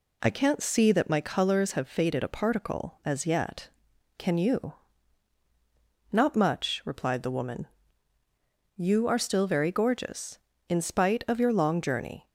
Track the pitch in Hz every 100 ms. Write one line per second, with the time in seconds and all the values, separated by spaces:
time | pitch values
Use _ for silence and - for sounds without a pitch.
0 | _ _ 226 - 277 294 - - 220 185
1 | - 151 - - 190 196 196 - 131 -
2 | 170 143 - - 214 226 - - - _
3 | - 143 165 160 - - - _ _ _
4 | _ - - 170 190 262 156 - _ _
5 | _ _ _ _ _ _ _ _ _ _
6 | _ 202 294 220 185 127 - - - 139
7 | 131 127 127 127 127 117 - _ _ _
8 | _ _ _ _ _ _ _ - 180 214
9 | 240 240 - 196 190 151 156 185 233 247
10 | - - - - _ _ _ 170 165 -
11 | 190 233 - 233 240 214 151 170 151 123
12 | - - _